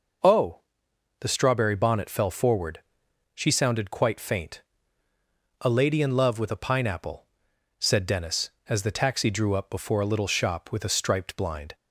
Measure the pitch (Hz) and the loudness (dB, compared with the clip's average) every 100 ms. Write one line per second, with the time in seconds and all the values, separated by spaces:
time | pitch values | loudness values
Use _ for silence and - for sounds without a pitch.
0 | _ _ 180 214 98 - _ _ _ _ | _ _ 6 6 2 -6 _ _ _ _
1 | _ _ - - 131 120 110 101 113 110 | _ _ -6 2 2 4 2 2 2 0
2 | - - 98 - 127 107 82 78 _ _ | -2 -2 -2 2 0 2 -2 -10 _ _
3 | _ _ _ - 156 - 135 113 101 - | _ _ _ -4 0 2 2 0 -4 0
4 | 123 104 - 104 80 - _ _ _ _ | 0 0 -4 -4 -4 -16 _ _ _ _
5 | _ _ _ _ _ _ 131 117 147 151 | _ _ _ _ _ _ 2 4 2 2
6 | 143 127 131 113 110 107 - 131 117 85 | 2 4 2 2 -4 -4 0 0 0 -4
7 | - 78 _ _ _ _ _ _ - 110 | -8 -12 _ _ _ _ _ _ 0 0
8 | 90 95 82 - - _ - 110 101 - | 2 -4 -2 -6 -6 _ -4 -2 -2 0
9 | - - 117 101 107 98 - - - 110 | -2 0 -2 0 0 0 -4 -10 -2 0
10 | 104 107 98 - 104 85 - 110 101 - | 0 0 0 0 0 -2 -6 -6 -2 -2
11 | - 95 - - 92 76 73 - _ | 0 -2 -2 -6 -6 -6 -10 -16 _